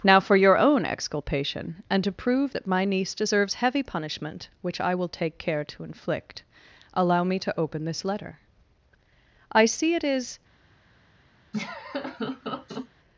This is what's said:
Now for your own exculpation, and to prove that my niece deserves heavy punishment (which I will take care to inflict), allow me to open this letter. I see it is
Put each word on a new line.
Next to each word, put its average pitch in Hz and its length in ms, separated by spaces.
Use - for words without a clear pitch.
Now 190 160
for 196 160
your 190 220
own 262 260
exculpation, - 1040
and 196 140
to 196 80
prove 254 440
that - 160
my 185 160
niece 190 300
deserves 202 400
heavy 254 280
punishment 156 640
(which 180 180
I 180 160
will 180 140
take 165 300
care 151 260
to - 180
inflict), - 600
allow 175 320
me 185 160
to - 200
open 156 240
this 165 200
letter. 196 340
I 220 120
see 320 300
it 320 100
is 262 340